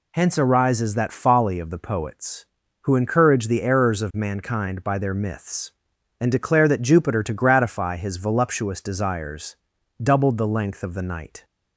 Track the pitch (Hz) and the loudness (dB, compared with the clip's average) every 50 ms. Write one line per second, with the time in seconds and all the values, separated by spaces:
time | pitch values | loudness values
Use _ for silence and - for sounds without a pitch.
0 | _ _ - 165 175 180 - 160 143 127 127 127 127 131 127 107 117 107 101 117 | _ _ -2 0 2 2 2 2 2 4 4 4 4 2 2 0 -2 -2 -2 -2
1 | 110 - - - - 131 123 123 117 101 92 87 82 80 87 90 - - 107 87 | -4 -4 -6 0 2 4 4 4 4 0 -2 -4 -6 -6 -8 -10 -6 -6 -4 -4
2 | 78 67 - _ - - - - - _ _ _ _ _ _ _ _ - 135 127 | -4 -6 -10 _ -12 -12 -12 -14 -18 _ _ _ _ _ _ _ _ 0 2 2
3 | 123 123 - 170 165 156 139 127 110 110 120 110 87 123 131 135 127 117 110 101 | 2 2 4 4 6 6 6 4 2 0 -2 0 2 2 2 4 4 2 2 0
4 | 110 98 - 107 107 101 101 98 - - 120 107 101 95 95 92 - 101 98 98 | -4 -4 -4 -4 -4 -2 -4 -6 -6 -6 -4 -4 -4 -4 -6 -6 -4 -4 -4 -2
5 | 101 98 95 98 104 98 76 - - - - - - - _ _ _ _ _ _ | -2 -2 -2 -2 -4 -4 -6 -10 -12 -10 -10 -10 -10 -12 _ _ _ _ _ _
6 | _ _ _ _ 120 123 117 127 - - 160 156 156 151 143 113 120 120 160 170 | _ _ _ _ -2 0 0 -2 0 2 4 4 4 4 2 0 4 4 4 4
7 | - 143 117 110 104 - 110 98 127 127 131 131 123 110 - - 92 90 90 87 | 4 4 0 0 -2 -2 -4 0 2 4 4 4 2 0 -2 -4 -4 -4 -4 -4
8 | 92 101 92 87 92 107 110 120 123 - - - 113 101 92 - _ 101 95 92 | -6 -6 -6 -4 -4 -2 0 0 0 -2 -2 -6 -4 -4 -6 -6 _ -8 -4 -2
9 | 104 95 92 85 78 73 76 78 - - - _ _ _ _ _ _ _ _ _ | -2 -4 -4 -4 -6 -8 -10 -12 -14 -16 -16 _ _ _ _ _ _ _ _ _
10 | 117 123 139 139 139 139 120 107 110 107 107 110 104 101 95 - - 90 87 98 | 2 2 2 4 4 2 2 0 -2 0 0 -2 -2 -4 -6 -8 -10 -8 -6 -6
11 | 90 90 87 82 76 - _ - _ _ _ _ _ _ _ | -6 -6 -6 -8 -10 -14 _ -20 _ _ _ _ _ _ _